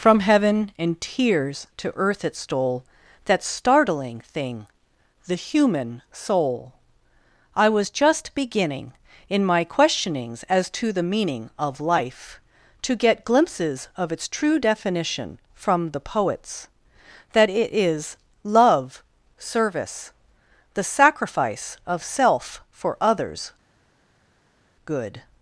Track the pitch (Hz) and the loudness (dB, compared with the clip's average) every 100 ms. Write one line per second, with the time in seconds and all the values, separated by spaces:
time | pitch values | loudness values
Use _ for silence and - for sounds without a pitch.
0 | 226 220 190 208 208 214 208 - 170 165 | 6 4 6 4 4 0 -2 -4 -4 -4
1 | - - 247 175 139 139 - - 190 - | -8 -2 2 2 0 -8 -16 -10 -8 -2
2 | 196 196 160 - - 135 131 127 _ _ | -2 -2 -6 -8 -6 -2 -2 -2 _ _
3 | _ _ - 190 - - 247 285 247 151 | _ _ 0 0 0 -4 2 4 4 -2
4 | 131 117 - 160 131 117 104 _ _ _ | -6 -10 -10 -8 -6 -8 -14 _ _ _
5 | _ _ - 175 - 302 277 156 117 120 | _ _ -6 -6 -2 2 2 2 -4 -10
6 | _ - - 190 143 120 123 _ _ _ | _ -14 -2 0 0 -2 -10 _ _ _
7 | _ _ _ _ _ - 214 214 202 - | _ _ _ _ _ 2 2 2 -2 2
8 | 294 320 - - 254 220 165 135 120 _ | 2 2 -4 -6 -4 -2 -2 -4 -12 _
9 | _ - _ 202 196 175 165 - 302 - | _ -20 _ 0 2 2 2 4 4 4
10 | 196 143 117 117 - 185 180 - 226 185 | -4 -6 -6 -12 0 0 0 -4 -4 -2
11 | 175 214 190 123 113 - 147 131 151 170 | -2 0 -2 -4 -10 -6 -6 -4 0 0
12 | 123 - - - _ _ _ _ - 240 | 0 -12 -20 -20 _ _ _ _ -4 2
13 | 233 - - 247 349 - 165 131 - - | 2 2 2 2 2 -2 -4 -4 -12 -6
14 | 170 160 - - 302 311 226 214 202 175 | -6 -4 -8 -2 0 2 0 0 -2 -2
15 | 160 - 95 - _ _ - 175 165 - | -4 -6 -10 -14 _ _ 0 0 -2 -6
16 | - 220 185 110 - - - _ _ _ | -6 -2 -2 -2 -10 -16 -18 _ _ _
17 | - - _ 226 214 202 226 214 185 156 | -20 -20 _ 2 4 2 0 0 0 0
18 | 151 - _ _ 208 220 240 151 131 - | -6 -16 _ _ 2 6 6 4 0 -16
19 | _ _ _ _ - 233 220 165 98 - | _ _ _ _ -6 -2 0 -2 -8 -10
20 | - _ _ _ _ _ _ - 196 - | -18 _ _ _ _ _ _ -6 -4 4
21 | 285 302 214 - 123 104 - - - 175 | 4 4 -6 -2 -2 -4 -14 -14 -6 -6
22 | - - 247 135 - - _ _ 175 - | -6 2 2 2 -4 -18 _ _ -6 0
23 | 214 202 110 78 - _ _ _ _ _ | 0 0 -4 -8 -14 _ _ _ _ _
24 | _ _ _ _ _ _ _ _ - 147 | _ _ _ _ _ _ _ _ -6 -6
25 | 107 120 _ _ | -6 -12 _ _